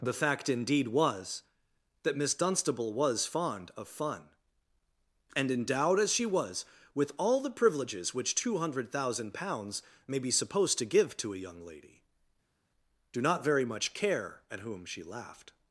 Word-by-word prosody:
The 125 0 0
fact 145 0 +1
indeed 135 +1 +2
was, 110 - +1 0.6
that - - 0
Miss 145 -1 +3
Dunstable 155 - +1
was 120 -2 +2
fond 155 - -3
of - - -11
fun; - - -6 1.1
and, 135 -1 +2
endowed 135 - +2
as 210 -2 +4
she 235 +3 +4
was 185 - -1 0.3
with 145 0 +1
all 250 +5 +3
the 280 -1 -5
privileges 140 - +2
which 125 0 0
two 235 -5 +1
hundred 150 -8 -3
thousand 120 -6 -3
pounds 100 -1 -5 0.2
may 135 +1 -3
be 130 -2 -3
supposed 185 +7 +4
to - - 0
give 410 +2 +4
to 105 -3 -4
a 95 - -9
young 85 -2 -14
lady, 80 -3 -19 1.1
do 120 - -3
not 175 +6 +2
very 140 -3 +4
much 110 -3 -2
care 205 -2 -1
at 105 - -9
whom 100 -5 -10
she - - -8
laughed. - - -14
135 Hz, 165 wpm, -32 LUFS, 110-170 Hz, 1.1 s, as